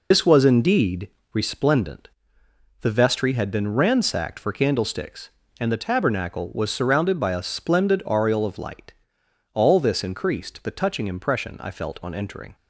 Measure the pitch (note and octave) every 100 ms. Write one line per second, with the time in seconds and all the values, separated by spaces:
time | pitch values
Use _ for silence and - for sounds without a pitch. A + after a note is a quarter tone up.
0 | _ F#3+ - D3+ C3+ A#2+ B2 G3+ G2+ F2+
1 | G2 _ _ A2 - - C#3 D3 F#2 C2+
2 | - _ _ _ _ _ _ _ A#2+ G#2+
3 | A#2+ - C3 B2+ G2+ G#2 G#2 A2 F3+ C4
4 | - F2+ E2 - G#2+ - C#3 C3 G#2+ -
5 | - - - _ _ _ A#2 A2+ - B3+
6 | F3 G2+ F2 - F2 - G#2+ - B2+ C#3
7 | F3+ F3+ G2+ F2+ - - - F3 G3 F#3+
8 | - G#2+ A2 A2 G#2+ F2+ D2 - - _
9 | _ _ _ _ _ A2 A#2 F3+ C3 F#2+
10 | F#2 F#2 F#3+ A#2 - - A2 - F#3+ -
11 | G2+ F2+ - B2+ - - - - D#2 -
12 | F2 E2+ G#2 - - -